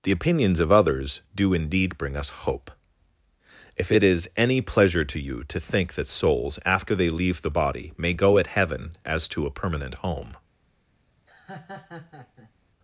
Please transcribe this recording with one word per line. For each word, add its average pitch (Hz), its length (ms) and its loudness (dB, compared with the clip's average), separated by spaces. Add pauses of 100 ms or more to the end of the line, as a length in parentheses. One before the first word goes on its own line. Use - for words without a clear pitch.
The 95 80 0
opinions 98 480 2
of 82 120 4
others 73 500 4 (140)
do 98 180 2
indeed 87 440 0
bring 69 200 -6
us 71 120 -4
hope; - 420 -6 (1040)
if 107 140 -2
it 107 120 6
is 90 320 4
any 127 240 2
pleasure 90 460 2
to 73 140 -4
you 67 260 -8
to 87 140 -8
think 95 340 -2
that - 140 -4
souls, 69 560 0
after 95 320 0
they 87 140 2
leave 87 320 -2
the 78 80 -4
body, 73 460 -2
may 85 180 -2
go 98 260 4
at 92 80 2
heaven 78 580 -4
as 80 240 -2
to - 160 -4
a 71 60 -4
permanent 73 460 -6
home. 65 420 -8 (2500)